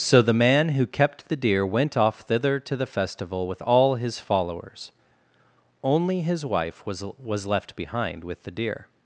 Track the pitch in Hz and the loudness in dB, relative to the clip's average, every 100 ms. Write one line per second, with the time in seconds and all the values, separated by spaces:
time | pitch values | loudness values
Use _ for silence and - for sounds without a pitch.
0 | - 131 117 113 123 139 160 135 127 - | 6 6 6 4 4 4 2 0 -2 2
1 | 139 - - 147 123 98 98 110 147 127 | 0 0 -8 -2 2 2 2 0 0 2
2 | 110 - - 117 135 139 - 131 131 - | 2 0 -2 0 0 -2 -4 -6 -4 -4
3 | 95 - 87 92 92 92 - 123 135 123 | -4 -6 -6 -4 -4 -4 2 4 4 2
4 | 120 - - 98 87 85 - - - _ | -4 -8 -2 -2 0 -6 -12 -18 -20 _
5 | _ _ _ _ _ _ _ _ 135 156 | _ _ _ _ _ _ _ _ 0 0
6 | 180 185 165 170 143 95 82 - - 92 | 0 -2 -2 -4 -2 -2 -2 -8 -10 -8
7 | 98 - 123 104 101 101 - - 82 117 | -10 -10 -6 -4 0 -2 -2 -12 -8 -4
8 | 104 82 85 87 - 90 113 - - _ | -4 -6 -10 -10 -10 -8 -6 -6 -12 _